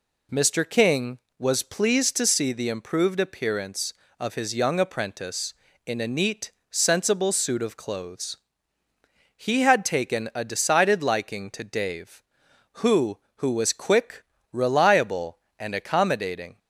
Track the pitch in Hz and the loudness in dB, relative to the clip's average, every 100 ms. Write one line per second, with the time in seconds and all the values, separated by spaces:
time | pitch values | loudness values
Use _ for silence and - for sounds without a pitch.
0 | _ _ _ 131 143 - 160 - 208 139 | _ _ _ -2 0 0 0 4 4 4
1 | 123 127 _ _ 131 131 - - 220 254 | -2 -10 _ _ 0 0 -4 -2 2 2
2 | 262 - 240 - 135 120 117 113 - 165 | 2 0 0 0 0 -2 -4 -4 -4 0
3 | 185 185 185 - 113 104 98 98 - - | 2 0 -4 -2 -2 -2 -4 -8 -8 -10
4 | _ _ 120 - 110 117 123 175 185 - | _ _ -6 -6 -6 -2 0 0 -2 -4
5 | 104 - 90 - - _ _ _ - 120 | -8 -8 -10 -6 -8 _ _ _ -8 -6
6 | 113 131 208 208 - _ _ - - 170 | -4 -2 -2 -2 -12 _ _ -2 2 2
7 | 185 190 190 196 - 120 113 - - 98 | 2 0 0 0 -2 -2 -4 -8 -8 -8
8 | 90 92 - - _ _ _ _ _ _ | -8 -10 -12 -12 _ _ _ _ _ _
9 | _ _ _ _ - 247 262 254 185 151 | _ _ _ _ -2 2 4 4 4 -2
10 | 117 113 113 123 113 110 - 160 185 202 | 0 -2 -4 -8 -6 -4 2 4 4 2
11 | 135 110 - 104 98 - 107 110 98 85 | 2 0 -2 -10 -10 -12 -6 -4 -4 -6
12 | 90 - _ _ _ _ _ - 240 202 | -12 -20 _ _ _ _ _ -2 2 4
13 | 113 101 _ _ 139 113 110 - - 208 | 2 -6 _ _ -2 0 -2 -4 2 2
14 | - - _ _ _ 117 127 139 185 196 | 2 -20 _ _ _ -2 2 4 6 6
15 | 110 92 85 - _ _ 104 101 - 165 | 2 -4 -6 -12 _ _ -8 -6 -2 0
16 | 196 120 95 87 87 - | 2 0 -4 -6 -12 -16